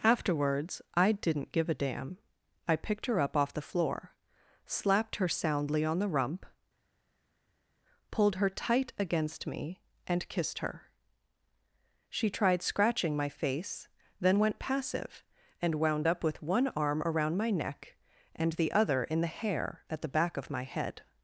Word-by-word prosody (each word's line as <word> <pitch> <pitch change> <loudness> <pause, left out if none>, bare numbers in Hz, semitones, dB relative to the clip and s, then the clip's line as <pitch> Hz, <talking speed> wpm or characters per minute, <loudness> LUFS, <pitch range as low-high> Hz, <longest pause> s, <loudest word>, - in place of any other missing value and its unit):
Afterwards, 160 -9 +2
I 180 +4 +6
didn't 165 -9 -1
give 165 0 +1
a 160 - +2
damn. 135 +5 -3 0.5
I 165 - +5
picked 210 +7 -3
her 235 -6 +2
up 140 +1 +1
off 145 -1 +2
the 150 - -3
floor, 170 +3 -2 0.5
slapped 205 +3 +1
her 185 - +2
soundly 150 -2 +1
on 160 +3 +1
the 205 - +1
rump, 145 +1 -1 1.7
pulled 205 -3 +3
her 195 0 +3
tight 235 +6 0
against 160 -5 -1
me, 175 +5 -6 0.3
and 175 -1 -1
kissed - - -2
her. - - -6 1.2
She 215 -3 0
tried 185 -3 +3
scratching 205 -7 +2
my 145 -1 0
face, 145 +4 -4 0.3
then 185 +2 +5
went 215 0 +3
passive, 265 0 -3 0.4
and 165 -3 +1
wound 155 0 +2
up 170 +1 +2
with 160 -2 -1
one 220 - +2
arm 150 - 0
around 160 0 +1
my 220 +4 +1
neck 180 -8 -3 0.4
and 165 0 +1
the 165 -1 +1
other 140 - +3
in 160 +5 0
the 170 - +1
hair 165 -2 -3
at 155 -1 -5
the 155 - -2
back 160 +4 +1
of 140 0 -6
my 130 -3 -3
head. 135 - -5
165 Hz, 160 wpm, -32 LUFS, 150-200 Hz, 1.7 s, I